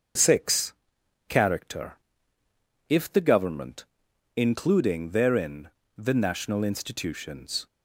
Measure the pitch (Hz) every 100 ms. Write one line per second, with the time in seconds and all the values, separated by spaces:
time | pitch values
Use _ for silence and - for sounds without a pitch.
0 | _ - - 156 - - - _ _ _
1 | _ _ _ 135 101 85 _ 82 - -
2 | _ _ _ _ _ _ _ _ _ 165
3 | - 202 160 107 92 76 65 - - _
4 | _ _ _ - 117 117 160 196 120 82
5 | 82 101 127 120 78 73 76 _ _ -
6 | 110 131 98 87 - 104 104 98 - -
7 | 87 73 - 73 65 - - _